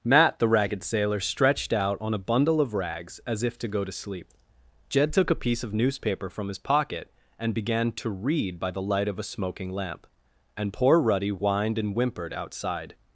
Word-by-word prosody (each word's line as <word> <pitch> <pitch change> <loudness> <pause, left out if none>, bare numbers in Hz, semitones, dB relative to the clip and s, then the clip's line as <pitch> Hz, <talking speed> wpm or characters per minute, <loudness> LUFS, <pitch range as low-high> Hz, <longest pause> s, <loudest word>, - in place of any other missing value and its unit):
Matt, 145 +7 +7
the 115 - +4
ragged 105 -3 +2
sailor, 105 -2 0
stretched 135 +8 +2
out 100 -2 +1
on 110 0 -2
a - - 0
bundle 130 +11 +3
of 135 -7 +1
rags 85 -3 -4
as 115 -1 -2
if 120 -1 -1
to 120 - -3
go 100 -2 -2
to 95 - -8
sleep. 95 -2 -8 0.6
Jed 145 +2 +3
took 190 -1 +4
a 165 - +4
piece 120 -3 -1
of 110 -3 -6
newspaper 110 -5 0
from 100 +2 -6
his 100 -2 -5
pocket 145 +7 0 0.3
and 115 0 -1
began 115 +1 0
to 115 - -4
read 100 - -1
by 95 - -2
the 95 +1 -5
light 100 +1 0
of 100 -1 -3
a - - -3
smoking 95 -3 -5
lamp, 95 -4 -6 0.5
and 105 -1 -3
poor 130 +8 +6
Ruddy 100 -9 +2
whined 100 +2 0
and 105 -2 -1
whimpered 115 -8 -2
outside. - - -5
105 Hz, 200 wpm, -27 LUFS, 100-120 Hz, 0.6 s, Matt